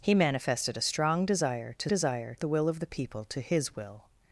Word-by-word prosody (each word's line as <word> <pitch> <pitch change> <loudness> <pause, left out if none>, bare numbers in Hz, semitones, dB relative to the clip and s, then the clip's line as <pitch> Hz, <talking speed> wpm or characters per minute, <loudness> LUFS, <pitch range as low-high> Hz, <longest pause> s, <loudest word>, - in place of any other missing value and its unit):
"He 205 - +5
manifested 130 - +2
a - - -7
strong 160 +8 +3
desire 135 - 0
to - - -4
desire 130 - 0
the 160 - -2
will 155 +1 +2
of 165 -1 -1
the 170 - -5
people 120 -8 -7
to 135 - -6
his 150 +1 0
will. 105 0 -12
145 Hz, 210 wpm, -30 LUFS, 120-165 Hz, -, He